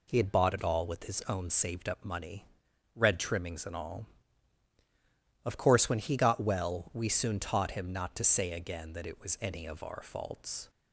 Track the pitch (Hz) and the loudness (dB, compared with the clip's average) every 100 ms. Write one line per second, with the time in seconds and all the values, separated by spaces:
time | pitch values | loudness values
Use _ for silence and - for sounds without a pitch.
0 | - 123 98 95 92 98 85 82 85 85 | 2 2 4 4 4 2 0 0 0 -6
1 | - 95 - 98 87 - 90 90 - 90 | -6 -6 -4 -4 -2 -2 -2 -2 -4 -6
2 | 101 87 85 92 - _ _ _ _ 120 | -4 -6 -6 -12 -16 _ _ _ _ 4
3 | 110 87 - 104 85 82 98 85 80 95 | 4 6 0 -2 -2 -8 -8 -6 -6 -8
4 | 113 - _ _ _ _ _ _ _ _ | -12 -18 _ _ _ _ _ _ _ _
5 | _ _ _ _ 123 - 143 120 - 113 | _ _ _ _ -8 2 6 8 6 0
6 | - 135 120 117 104 92 87 90 - 113 | 0 4 4 4 2 2 0 -2 -6 -4
7 | 113 - 117 101 - 104 95 - 92 92 | -2 0 0 0 0 0 0 -2 -4 -4
8 | 90 - - - 90 85 85 85 80 85 | -6 0 2 2 0 -4 -6 -8 -8 -8
9 | 85 - 98 - 104 85 80 78 - - | -8 -10 -10 -6 -6 -6 -8 -8 -8 -10
10 | - - - - - - - _ _ | -8 -8 -8 -10 -10 -10 -12 _ _